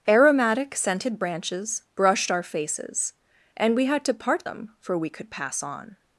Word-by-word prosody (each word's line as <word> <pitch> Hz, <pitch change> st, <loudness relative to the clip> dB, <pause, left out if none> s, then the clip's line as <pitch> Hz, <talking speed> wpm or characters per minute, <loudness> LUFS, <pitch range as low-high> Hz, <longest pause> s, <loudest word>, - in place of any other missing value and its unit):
Aromatic 260 Hz, +2 st, +6 dB
scented 205 Hz, +3 st, -1 dB
branches 185 Hz, +4 st, -4 dB
brushed 195 Hz, +1 st, +4 dB
our 175 Hz, 0 st, 0 dB
faces, 150 Hz, -3 st, -3 dB, 0.4 s
and 225 Hz, +2 st, +2 dB
we 260 Hz, +1 st, +3 dB
had 290 Hz, +1 st, 0 dB
to 260 Hz, -, +2 dB
part 260 Hz, +9 st, -2 dB
them 225 Hz, 0 st, -11 dB
for 185 Hz, -3 st, -3 dB
we 160 Hz, -2 st, -3 dB
could -, -, -15 dB
pass -, -, -4 dB
on. -, -, -11 dB
220 Hz, 165 wpm, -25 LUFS, 185-255 Hz, 0.4 s, Aromatic